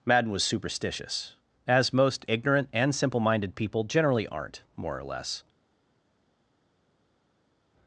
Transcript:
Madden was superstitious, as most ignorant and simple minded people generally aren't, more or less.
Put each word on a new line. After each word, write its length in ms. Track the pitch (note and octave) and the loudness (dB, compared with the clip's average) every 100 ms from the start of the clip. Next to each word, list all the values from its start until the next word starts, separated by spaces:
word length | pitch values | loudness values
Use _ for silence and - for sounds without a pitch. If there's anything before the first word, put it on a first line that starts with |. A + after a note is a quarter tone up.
Madden 280 | - B2 A2+ | 4 4 4
was 120 | G2 | -2
superstitious, 920 | - A2 E2+ - G2 - - - - - _ _ - | 0 -2 -4 -6 -6 -6 -8 -10 -10 -18 _ _ 2
as 260 | B2+ A#2+ | 2 4
most 320 | B2+ C3+ - - | 4 4 2 -2
ignorant 400 | A2+ C3+ C#3 C3 | 0 2 2 0
and 220 | A2+ C#3 | 0 0
simple 240 | C3+ C#3 B2+ | 2 0 2
minded 360 | A2 A2 G2 - | 2 2 -2 -4
people 260 | G#2+ A2+ | -4 -2
generally 440 | G#2+ D#3+ D3+ A#2+ G2 | 0 2 2 2 -2
aren't, 340 | D2+ B1 - _ - | -6 -10 -14 _ -8
more 200 | E2 C2+ | -6 -6
or 60 | |
less. 400 | C2+ C2 B1+ - _ _ _ _ _ _ _ _ _ _ _ _ _ _ _ _ _ _ _ _ _ _ _ _ | -6 -8 -8 -10 _ _ _ _ _ _ _ _ _ _ _ _ _ _ _ _ _ _ _ _ _ _ _ _